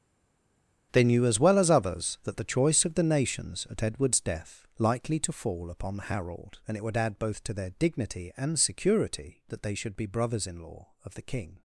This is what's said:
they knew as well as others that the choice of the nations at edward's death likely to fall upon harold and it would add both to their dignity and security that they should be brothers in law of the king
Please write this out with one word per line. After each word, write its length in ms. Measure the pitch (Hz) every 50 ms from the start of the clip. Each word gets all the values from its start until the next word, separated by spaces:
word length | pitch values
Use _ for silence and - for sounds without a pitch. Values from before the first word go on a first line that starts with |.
| _ _ _ _ _ _ _ _ _ _ _ _ _ _ _ _ _ _
they 120 | - 131 120
knew 200 | 120 120 120 123
as 140 | 123 110 101
well 200 | 139 180 196 196
as 120 | 185 165
others 480 | 165 135 95 92 80 85 85 - - _ -
that 120 | 104 98
the 80 | - 110
choice 400 | - - 127 131 156 156 - -
of 100 | 175 160
the 100 | 180 170
nations 640 | 160 156 147 123 - - - - 82 87 - - -
at 120 | 110 -
edward's 380 | 113 107 110 123 135 131 - -
death 460 | - 107 85 80 - - - - _ _ _
likely 440 | - 110 110 123 123 - - 156 156
to 100 | - -
fall 380 | - - - 117 90 85 87 85
upon 280 | 85 _ - 98 98 101
harold 640 | 95 - - 104 85 87 85 - - 101 - - _
and 100 | - 110
it 60 | 104
would 140 | 104 113 104
add 220 | 117 113 113 101 _
both 260 | 117 110 104 - _
to 100 | - 104
their 160 | 101 95 92
dignity 640 | - - 160 170 - - 110 - - 90 87 87 -
and 220 | - 131 151 165 143
security 840 | - - 92 - - 180 220 208 135 - - - 76 - - _ _ -
that 140 | 117 -
they 120 | - 104 101
should 200 | - - 113 98
be 120 | - 110
brothers 420 | 98 95 117 117 117 117 107 95 95
in 120 | 85 85
law 320 | 82 78 80 - - _ _ _ _
of 100 | -
the 80 | - -
king 380 | - - - 127 90 78 92 - _ _ _